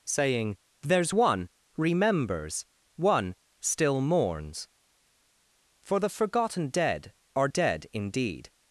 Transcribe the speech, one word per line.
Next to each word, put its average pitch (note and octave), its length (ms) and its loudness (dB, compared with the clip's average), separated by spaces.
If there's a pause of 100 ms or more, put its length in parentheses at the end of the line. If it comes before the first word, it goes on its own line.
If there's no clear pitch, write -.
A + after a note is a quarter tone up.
Saying: A#2+ 520 0 (240)
There's F3 320 2
one D3 380 2 (280)
remembers, D#3 880 0 (300)
one D3 400 2 (240)
still C#3 420 0
mourns; F2+ 680 0 (1120)
For G3 180 0
the G3 100 0
forgotten G#3+ 600 -2
dead B2+ 440 -2 (220)
are C3+ 120 4
dead C#3 480 0
indeed. G2+ 580 -4 (200)